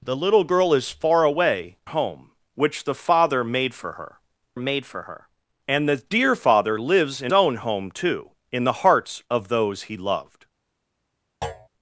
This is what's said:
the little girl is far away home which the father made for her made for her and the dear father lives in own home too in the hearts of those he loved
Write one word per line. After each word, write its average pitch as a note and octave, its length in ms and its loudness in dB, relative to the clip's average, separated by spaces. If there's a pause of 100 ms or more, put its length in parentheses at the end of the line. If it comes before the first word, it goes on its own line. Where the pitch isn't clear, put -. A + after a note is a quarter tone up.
the B2+ 120 -4
little F#3+ 280 2
girl F3+ 300 2
is C3 160 2
far E3 340 2
away C#3+ 600 0
home F#2 480 -6 (240)
which C#3+ 280 -2
the C#3+ 100 -4
father D#3+ 500 2
made B2 300 -2
for E2 200 -12
her - 260 -16 (380)
made C3 280 -6
for F#2 180 -14
her - 240 -18 (380)
and D3 220 0
the C#3+ 80 2
dear A#3+ 380 0
father G#2+ 440 2
lives C#3 440 0
in C3 100 -2
own F3 260 4
home G2 340 -6
too - 400 -6 (200)
in B2 140 -2
the B2+ 80 2
hearts - 580 0
of A2 180 -2
those G#2+ 340 -2
he G#2+ 140 -12
loved F2+ 480 -6 (1400)